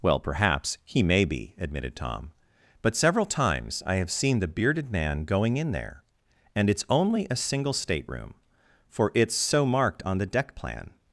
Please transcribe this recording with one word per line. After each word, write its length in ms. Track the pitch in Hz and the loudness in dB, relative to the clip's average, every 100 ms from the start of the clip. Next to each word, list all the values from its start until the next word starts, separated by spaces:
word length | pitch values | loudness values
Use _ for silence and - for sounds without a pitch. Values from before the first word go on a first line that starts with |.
"Well, 180 | 92 69 | 2 2
perhaps 600 | - 73 104 69 - - | 0 0 2 2 -2 -8
he 200 | - - | -2 2
may 220 | 87 92 | 4 4
be," 280 | 90 69 53 - | 4 -2 -8 -10
admitted 360 | 82 71 62 | -8 -6 -8
Tom. 360 | - 64 53 76 _ _ _ _ _ | -8 -8 -8 -10 _ _ _ _ _
"But 140 | 117 | -2
several 320 | - 160 214 202 | 4 2 2 -2
times 560 | - 123 67 57 - | 0 0 0 -4 -8
I 100 | - | -2
have 140 | 95 90 | 0 0
seen 300 | - 139 120 | 0 2 2
the 80 | 90 | 0
bearded 440 | - 117 156 139 | 0 0 0 -2
man 340 | 101 78 73 | -2 0 -2
going 320 | 80 98 113 127 | 0 0 2 0
in 140 | 160 | -2
there, 320 | 80 55 - _ _ _ _ _ | -4 -6 -14 _ _ _ _ _
and 140 | - 104 | 2 2
it's 140 | - - | 2 2
only 380 | 135 196 226 - | 2 2 0 -2
a 60 | |
single 380 | 123 - 139 139 | -4 -2 -2 -2
stateroom, 600 | 131 - 80 60 62 53 - _ _ _ _ _ | -4 -2 -4 -4 -10 -10 -18 _ _ _ _ _
for 240 | - 107 | -2 2
it's 220 | 120 113 | 4 2
so 320 | - - 147 | 0 0 2
marked 360 | 135 127 120 - | 2 2 0 -2
on 140 | 95 95 | -4 -2
the 100 | 98 | 0
deck 280 | 123 139 | -2 -4
plan." 380 | - - 58 87 _ _ | -10 -10 -10 -14 _ _